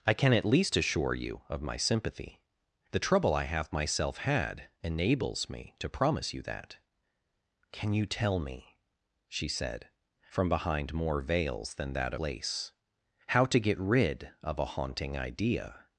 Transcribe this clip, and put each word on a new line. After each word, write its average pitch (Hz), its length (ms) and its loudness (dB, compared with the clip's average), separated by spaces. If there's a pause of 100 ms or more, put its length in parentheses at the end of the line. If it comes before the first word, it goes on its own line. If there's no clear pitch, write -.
I 110 100 6
can 131 180 6
at 110 120 6
least - 320 4
assure 76 360 2
you 60 340 -6
of 71 140 -4
my 67 160 -4
sympathy. - 640 -2 (500)
The 98 80 0
trouble 160 360 2
I 71 80 2
have 78 280 -2
myself 73 460 0
had 76 460 -2 (180)
enables 85 680 -2
me 62 280 -12
to - 100 -8
promise - 460 -2
you 65 80 -8
that." - 360 -10 (960)
"Can 104 220 -2
you 104 140 2
tell 98 320 0
me," 67 400 -8 (500)
she - 180 -6
said, 60 420 -6 (380)
from 90 220 2
behind 76 420 0
more 80 300 0
veils 69 540 -2
than 67 180 -4
that 64 260 -2
lace, - 520 -6 (560)
"how 127 180 6
to 127 120 4
get 104 220 2
rid 95 500 2 (140)
of 76 160 -4
a 67 120 -2
haunting 69 460 -4
idea?" 65 680 -4 (120)